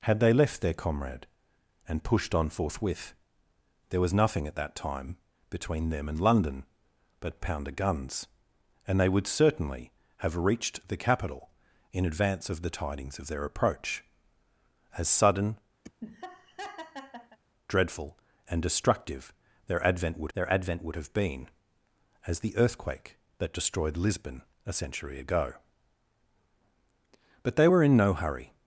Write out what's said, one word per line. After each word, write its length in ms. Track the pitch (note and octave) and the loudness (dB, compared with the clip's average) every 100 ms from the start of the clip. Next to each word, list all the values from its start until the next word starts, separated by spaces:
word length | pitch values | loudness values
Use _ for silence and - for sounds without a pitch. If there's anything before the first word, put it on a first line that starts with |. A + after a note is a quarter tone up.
Had 140 | - G#2+ | 2 4
they 140 | A#2 | 6
left 280 | B2 C#3+ - | 6 4 2
their 120 | F2+ | -2
comrade 540 | D#2+ E2+ D2 C2+ B1+ - _ _ _ _ _ - | 0 -2 -2 -6 -10 -16 _ _ _ _ _ -6
and 160 | - | -4
pushed 300 | - A#2 - | 0 0 2
on 160 | E2+ D#2 | 0 0
forthwith, 640 | - D#2 - G#2 - - - _ _ _ _ _ _ _ | -2 -4 -2 -4 -4 -10 -20 _ _ _ _ _ _ _
there 120 | F2+ | 0
was 120 | F2+ | 2
nothing 340 | G2+ G#2+ F2+ D2 | 4 2 2 -4
at 80 | |
that 200 | - D2 | -6 -8
time 420 | - D#2 C#2 C2 F2+ _ _ _ | -6 -6 -6 -8 -14 _ _ _
between 380 | E2 - D#2+ D#2+ | -8 -4 -2 -2
them 200 | D2+ D2 | -2 -4
and 100 | D#2 | 2
London 460 | G2+ A#2 D#2 C2+ - _ _ _ _ _ | 4 4 2 -4 -14 _ _ _ _ _
but 200 | E2+ - | -10 -6
pounder 300 | - D#2 C#2+ | -4 -4 -6
guns, 560 | C#2 G2 D#2 C2 - - _ _ _ _ _ - | -2 0 0 -4 -10 -14 _ _ _ _ _ -2
and 140 | F#2+ | 2
they 80 | F#2 | 4
would 180 | G2 G2 | 2 0
certainly 640 | - D3+ - D2 C2+ A#1+ _ _ _ | 4 4 4 -6 -6 -14 _ _ _
have 200 | F2+ E2+ | -4 0
reached 500 | F2+ A#2 - - - | 2 2 -2 -8 -8
the 100 | F#2+ | -4
capital 520 | - B2 F2 C2+ - _ _ _ _ | 0 0 -2 -8 -16 _ _ _ _
in 120 | F#2 | -2
advance 460 | F2+ D#2+ G2+ F#2 - | -2 2 0 0 -6
of 100 | E2 | -6
the 80 | E2+ | -6
tidings 480 | - D2 C#2+ C2+ - | -6 -6 -6 -10 -12
of 100 | C#2 | -8
their 160 | D2 | -6
approach; 600 | C#2+ - A2+ D2+ - - _ _ _ _ _ _ _ _ _ - | -6 0 0 0 -8 -10 _ _ _ _ _ _ _ _ _ -6
as 100 | E2+ | -2
sudden, 500 | - G#2 F#2+ G#2 G#2+ _ _ - _ A3+ - F#4 F4+ _ - G4+ F#4+ D#4 C#4 C4 A#3+ - _ _ _ - | 4 4 4 -2 -4 _ _ -20 _ -18 -14 -16 -18 _ -14 -14 -12 -14 -14 -16 -20 -20 _ _ _ -2
dreadful, 500 | F#2+ F2 - C#2+ _ _ _ - | 0 0 -4 -14 _ _ _ -6
and 120 | E2+ | -2
destructive 720 | E2+ - - A2 - C2+ - _ _ _ - | -2 0 2 0 -2 -12 -12 _ _ _ -4
their 200 | F2 F2+ | 0 2
advent 300 | F2+ E2+ E2 | 2 -2 -4
would 160 | D2+ | -8
their 200 | - F2 | -4 0
advent 280 | F#2 F#2 E2+ | 0 0 -6
would 160 | E2 | -6
have 180 | E2 D#2 | -8 -6
been 360 | G#2 G2 C2 B1+ _ _ _ _ _ _ _ | -2 -2 -4 -14 _ _ _ _ _ _ _
as 140 | - E2+ | -8 -4
the 160 | G#2+ | -4
earthquake 640 | G#2+ A#2+ - - C2+ - _ _ _ | 2 2 0 -10 -10 -14 _ _ _
that 140 | F2 | -6
destroyed 440 | - - F#2+ D#2 D#2+ | -4 -4 -2 -2 0
Lisbon 460 | G2+ - - C2 _ _ | 0 0 -8 -14 _ _
a 60 | - | -10
century 480 | - C#2 B1 C#2+ C2+ | -6 -8 -8 -10 -12
ago. 360 | C2 E2+ C2 - _ _ _ _ _ _ _ _ _ _ _ _ _ _ _ _ _ _ | -2 0 0 -8 _ _ _ _ _ _ _ _ _ _ _ _ _ _ _ _ _ _
But 140 | B2+ - | -2 6
they 100 | |
were 180 | D#3+ F3+ | 8 8
in 140 | C#3+ B2 | 8 8
no 160 | G2+ | 8
hurry. 400 | E2+ D#2+ C2 A#1+ _ | 4 -2 -4 -10 _